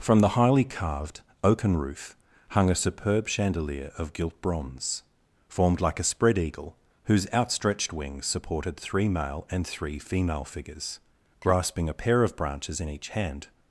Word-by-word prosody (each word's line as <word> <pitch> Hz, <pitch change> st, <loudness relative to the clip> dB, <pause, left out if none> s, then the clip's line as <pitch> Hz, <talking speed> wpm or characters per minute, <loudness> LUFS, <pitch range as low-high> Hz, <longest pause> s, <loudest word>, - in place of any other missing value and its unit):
From 110 Hz, -2 st, +7 dB
the 105 Hz, -, +7 dB
highly 125 Hz, +5 st, +6 dB
carved 80 Hz, -, -6 dB, 0.2 s
oaken 105 Hz, -2 st, +4 dB
roof 70 Hz, -1 st, -7 dB, 0.3 s
hung 95 Hz, -2 st, +4 dB
a -, -, +2 dB
superb 105 Hz, +4 st, +1 dB
chandelier 75 Hz, -8 st, -1 dB
of 80 Hz, -3 st, -6 dB
gilt 85 Hz, -1 st, -5 dB
bronze, 70 Hz, -9 st, -3 dB, 0.4 s
formed 90 Hz, -1 st, +3 dB
like -, -, 0 dB
a -, -, +3 dB
spread 115 Hz, -4 st, +4 dB
eagle, 80 Hz, -3 st, -6 dB, 0.3 s
whose 100 Hz, -2 st, +3 dB
outstretched 115 Hz, -6 st, +1 dB
wings 70 Hz, -3 st, -8 dB
supported -, -, -3 dB
three 100 Hz, +2 st, 0 dB
male 80 Hz, -6 st, -3 dB
and 90 Hz, -1 st, -2 dB
three 75 Hz, -3 st, -6 dB
female 85 Hz, -2 st, -2 dB
figures, -, -, -9 dB, 0.4 s
grasping 90 Hz, -2 st, +2 dB
a 75 Hz, -, -3 dB
pair 120 Hz, +8 st, +3 dB
of 110 Hz, -, +1 dB
branches 70 Hz, -1 st, -4 dB
in 80 Hz, -, -5 dB
each 75 Hz, -1 st, -9 dB
hand. 85 Hz, -10 st, -5 dB
90 Hz, 160 wpm, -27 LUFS, 75-105 Hz, 0.4 s, From